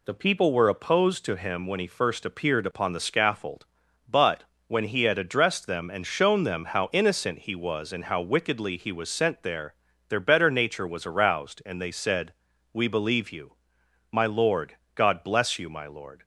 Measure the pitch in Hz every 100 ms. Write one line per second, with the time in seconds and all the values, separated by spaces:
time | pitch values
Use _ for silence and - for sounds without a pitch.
0 | - 101 190 196 175 123 110 98 - 170
1 | 185 185 - 95 95 87 92 95 90 -
2 | 120 110 - - 151 123 95 - 95 82
3 | - 110 107 101 76 - _ _ _ _
4 | _ 139 127 80 - _ _ 117 107 127
5 | 117 98 90 131 170 - - 87 87 98
6 | 90 - 196 208 139 85 82 101 95 175
7 | 151 92 92 80 - 90 87 78 78 92
8 | 85 92 87 151 160 120 101 90 110 85
9 | 80 - 165 147 92 82 76 _ _ _
10 | _ 104 92 160 165 127 117 - 92 85
11 | 87 85 104 80 71 - 98 90 90 -
12 | - 92 82 _ _ _ _ 110 117 107
13 | 107 120 104 82 67 _ _ _ _ _
14 | _ 113 113 107 113 92 73 - _ -
15 | 107 90 95 110 120 - 82 78 73 73
16 | 71 69